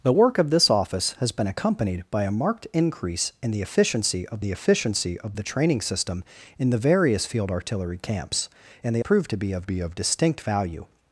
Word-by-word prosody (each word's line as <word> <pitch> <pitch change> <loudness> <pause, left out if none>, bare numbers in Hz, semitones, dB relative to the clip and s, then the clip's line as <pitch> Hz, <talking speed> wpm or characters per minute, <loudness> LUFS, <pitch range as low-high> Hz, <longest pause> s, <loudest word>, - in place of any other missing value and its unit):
The 130 - +5
work 230 - +6
of 170 -5 +4
this 165 +2 +7
office 95 -2 +1
has 125 -3 0
been 110 +1 -2
accompanied 100 - -2
by 105 -1 -1
a 100 - -2
marked 215 - -1
increase 160 - -1
in 115 - -2
the 105 -2 -3
efficiency 105 - +1
of 105 -3 -8
the 100 -1 -4
efficiency 100 - +1
of 105 -2 -10
the 105 - -5
training 135 +3 +1
system 90 -1 -2 0.4
in 130 - +2
the 125 - +2
various 160 - +4
Field 110 -5 -3
Artillery 90 -1 -4
camps, 100 0 -3 0.4
and 120 -1 -2
the 115 0 +1
proved 200 - +2
to 110 - -3
be 100 -1 -3
of 90 0 -6
be 95 -2 -4
of 85 0 -7
distinct 165 - +1
value. 100 -6 -3
105 Hz, 205 wpm, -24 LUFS, 95-150 Hz, 0.4 s, this